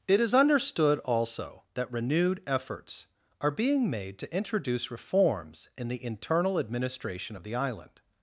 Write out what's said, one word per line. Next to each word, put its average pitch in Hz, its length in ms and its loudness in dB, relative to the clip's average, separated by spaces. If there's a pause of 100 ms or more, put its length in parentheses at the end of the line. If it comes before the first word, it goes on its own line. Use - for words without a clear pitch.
It 202 120 6
is 226 140 2
understood 247 640 4
also 117 640 -2 (120)
that 123 160 -4
renewed 160 560 2
efforts - 600 -4 (320)
are 147 120 2
being 247 380 2
made 101 300 -4
to - 160 -8
introduce 175 560 -2
reforms 113 840 0
in 120 100 -4
the 120 160 -4
internal 165 560 0
administration 117 760 -4
of 92 100 -10
the 107 120 -6
island. 123 460 -6 (220)